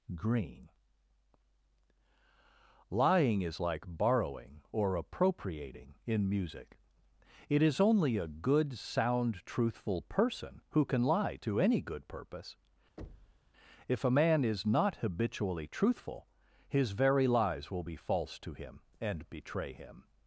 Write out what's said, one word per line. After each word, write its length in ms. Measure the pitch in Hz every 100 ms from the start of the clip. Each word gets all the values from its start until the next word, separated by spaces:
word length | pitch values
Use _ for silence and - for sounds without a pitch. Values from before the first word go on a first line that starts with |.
| -
green 540 | 87 110 120 76 65 - _ _ _ _ _ _ _ _ _ _ _ _ _ _ _ _ _ _ _ _ _ _
Lying 520 | 101 143 185 135 104
is 180 | 87 80
like 260 | 87 78 92
borrowing 760 | 82 110 127 82 67 58 76 _
or 220 | 110 101
appropriating 1000 | 90 - - - - 101 78 69 64 71 -
in 220 | - 110 98
music. 500 | 101 87 65 60 - _ _ _ _ - - -
It 140 | 147
is 180 | 156 139
only 380 | 202 220 151 107
a 100 | 82
good, 500 | 76 101 147 147 120
sound, 680 | - - 120 123 120 98
truthful 560 | - - 117 - - 90
person 600 | - - 240 - - - _
who 140 | 151
can 200 | 147 123
lie 320 | 123 180 151 -
to 180 | - 101
any 200 | 190 226
good 260 | 78 76 -
purpose; 480 | - - 87 - - _ _ _ - - - - _ _ _ - - -
if 160 | 127
a 80 | 123
man 320 | 131 165 156
is 220 | 120 104
not 320 | 104 131 196 -
habitually 720 | 113 85 117 - 98 85 78
truthful 580 | - 220 240 - 55 - _ _ _ -
his 240 | 139 123
very 360 | 98 135 139 131
lies 440 | 120 101 73 76
will 140 | 92
be 120 | 85 78
false 420 | - 92 76 -
to 160 | -
him 260 | 73 67 69 _ _
and 300 | 110 85 73
betray 440 | 78 - 98 73
him. 340 | - 69 60 _ _